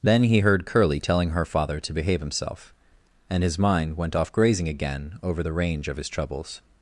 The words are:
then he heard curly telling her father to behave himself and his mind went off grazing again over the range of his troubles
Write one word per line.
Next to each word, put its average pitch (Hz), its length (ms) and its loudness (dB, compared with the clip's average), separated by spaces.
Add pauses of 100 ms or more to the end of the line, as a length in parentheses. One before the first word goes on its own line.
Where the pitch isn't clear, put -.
then 113 200 4
he 113 160 6
heard 98 280 4
curly 78 360 2
telling 87 300 0
her 82 140 0
father 76 360 -2
to - 120 -8
behave 82 280 0
himself - 520 -8 (560)
and 90 140 0
his 85 160 0
mind 82 380 2
went 82 180 -4
off 82 160 0
grazing 110 380 2
again 71 520 -6
over 85 220 -4
the 80 100 -4
range 82 360 -2
of 69 100 -6
his 76 100 -8
troubles - 540 -8 (200)